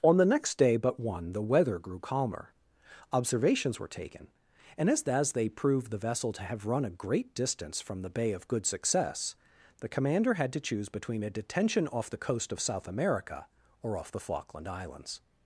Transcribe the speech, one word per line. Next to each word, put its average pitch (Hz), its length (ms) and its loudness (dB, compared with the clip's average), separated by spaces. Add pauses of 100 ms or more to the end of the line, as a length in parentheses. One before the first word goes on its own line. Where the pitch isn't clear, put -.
On 165 140 8
the 185 80 8
next 269 320 2
day 120 200 6
but 127 220 0
one 90 340 -4
the 104 100 -2
weather 123 340 4
grew 92 220 -10
calmer; 131 560 -4 (580)
observations 127 680 2
were - 200 -10
taken, - 300 -12 (460)
and 160 140 4
as 302 140 4
as 139 300 2
they 113 140 2
proved 127 440 2
the 107 160 -4
vessel 117 260 -2
to - 80 -10
have 101 240 -6
run 123 180 2
a 90 140 -6
great 160 380 -2
distance - 460 -4
from 92 200 -6
the 95 80 -6
Bay 117 220 0
of 92 160 -6
Good 113 180 -2
Success, - 680 0 (420)
the - 160 -8
commander 175 400 2
had 143 200 0
to 151 60 -4
choose 104 300 -4
between 110 320 -6
a 104 80 -4
detention 170 580 0
off 117 220 -4
the 117 80 -8
coast - 340 -4
of 107 80 -6
South - 280 -4
America, 101 580 0 (380)
or 110 120 -2
off 82 160 -6
the 101 80 -6
Falkland 78 480 -6
Islands. 90 540 -10 (240)